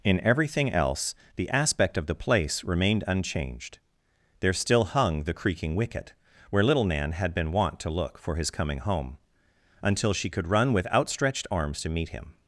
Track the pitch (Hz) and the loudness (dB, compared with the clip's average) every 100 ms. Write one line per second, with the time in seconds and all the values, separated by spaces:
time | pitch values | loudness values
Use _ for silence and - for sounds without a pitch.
0 | 104 95 110 131 151 - 135 85 69 69 | 4 4 4 4 2 0 0 2 2 0
1 | - - - - 90 135 151 - 92 - | -6 -8 -12 -6 -2 0 0 2 2 0
2 | 78 78 - 117 76 - - 87 98 107 | -4 -4 2 2 2 -4 0 2 4 2
3 | - 92 90 85 65 62 - - _ _ | 0 -2 -2 -4 -6 -8 -14 -18 _ _
4 | _ _ _ _ 92 92 - 120 110 139 | _ _ _ _ 0 0 2 2 4 2
5 | 113 76 76 82 107 85 80 85 117 - | 2 0 -4 -2 -2 -2 -4 -2 -4 -6
6 | - - _ - - 101 110 151 101 73 | -12 -20 _ -20 -2 2 4 4 2 0
7 | 73 80 92 85 80 92 87 - - 80 | -2 -2 -2 -2 0 0 0 -2 -6 -4
8 | 71 - - 80 78 - 76 69 104 87 | -4 -6 -6 -4 -4 -4 -4 -4 -2 -4
9 | 64 67 _ _ _ _ _ _ 104 101 | -4 -12 _ _ _ _ _ _ -2 0
10 | 110 95 95 98 82 104 131 104 87 123 | 0 0 -2 -4 0 2 4 2 2 0
11 | 151 - 139 - - 92 76 73 80 82 | 0 -2 -2 -2 -4 -2 -2 -4 -4 -2
12 | 82 57 - - | -4 -8 -14 -18